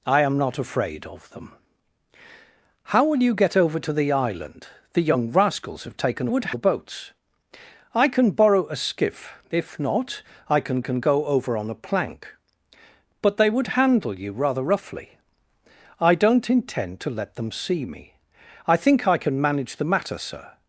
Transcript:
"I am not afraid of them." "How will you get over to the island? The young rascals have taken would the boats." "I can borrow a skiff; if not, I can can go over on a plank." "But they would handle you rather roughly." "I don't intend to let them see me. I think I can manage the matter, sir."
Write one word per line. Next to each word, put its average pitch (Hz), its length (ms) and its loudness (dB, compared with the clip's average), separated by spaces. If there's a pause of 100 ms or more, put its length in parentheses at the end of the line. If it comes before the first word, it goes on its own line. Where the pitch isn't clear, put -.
"I 139 160 4
am 139 160 2
not 135 200 0
afraid 98 480 -4
of - 240 -16
them." - 240 -16 (1300)
"How 247 200 4
will 302 160 2
you 247 140 2
get 185 200 2
over 160 240 2
to 151 140 -4
the 147 180 0
island? 110 540 -4 (280)
The 175 80 2
young 139 300 0
rascals 160 520 0
have - 120 -12
taken 127 320 -2
would 233 280 -2
the 120 160 -4
boats." - 460 -4 (800)
"I 247 160 4
can 247 220 4
borrow 202 380 4
a 143 80 -6
skiff; - 580 -4 (160)
if - 300 -4
not, 151 420 -4 (260)
I 151 120 2
can 127 200 -2
can 127 200 -4
go 143 280 0
over 127 320 0
on 107 100 -6
a 110 60 -6
plank." - 600 -6 (840)
"But 202 160 2
they 214 140 4
would 247 280 -2
handle 240 400 2
you 101 140 -6
rather 131 300 -2
roughly." 143 560 -6 (800)
"I 170 140 6
don't 220 340 4
intend 117 520 -2
to 147 100 -6
let 107 240 -8
them 113 160 -6
see 170 340 -4
me. - 300 -14 (520)
I 170 100 6
think 269 300 4
I 175 120 4
can 135 200 -2
manage 143 380 -2
the 151 140 -4
matter, 170 260 -2
sir." - 400 -14 (120)